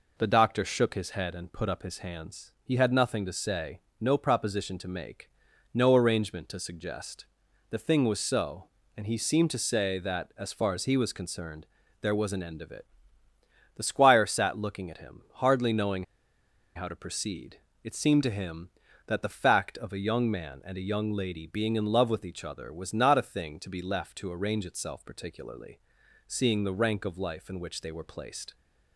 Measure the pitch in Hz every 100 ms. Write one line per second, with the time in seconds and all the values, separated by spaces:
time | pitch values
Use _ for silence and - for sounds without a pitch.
0 | _ _ 107 113 110 - 95 - 120 101
1 | 90 98 87 87 87 - 104 90 95 -
2 | 92 85 80 - - _ - 127 127 127
3 | 123 110 95 - - 92 78 69 _ _
4 | 113 139 - 120 107 98 - 92 95 92
5 | 62 - - _ _ _ _ 120 127 127
6 | 120 113 104 87 - 92 - 87 85 60
7 | - - - _ _ _ _ 113 - 160
8 | 120 101 - 123 78 73 - _ _ -
9 | 104 113 - 156 165 123 - 113 98 95
10 | 92 90 80 - 101 - 107 92 - 135
11 | 113 - 90 - 82 78 - _ _ _
12 | 107 104 104 98 85 80 78 - - _
13 | _ _ _ _ _ _ _ - - -
14 | 135 120 104 - 98 - 104 - 90 80
15 | 65 - _ - 131 131 120 110 101 95
16 | 92 _ _ _ _ _ _ - 90 85
17 | 85 - 110 80 64 - _ _ 113 -
18 | 151 147 135 101 92 82 90 _ _ _
19 | - 107 104 - 135 107 - - 104 98
20 | 101 117 120 95 76 67 90 95 92 104
21 | 107 104 92 85 80 104 107 113 107 113
22 | 120 110 92 82 78 71 60 78 92 107
23 | 131 139 - 98 80 78 95 92 90 95
24 | 85 - 98 87 101 107 90 - 82 67
25 | - - 87 - 60 60 53 - _ _
26 | _ _ _ - 123 107 98 95 113 101
27 | 101 90 90 80 - 92 85 - 82 80
28 | 78 - 64 - - _ _ _ _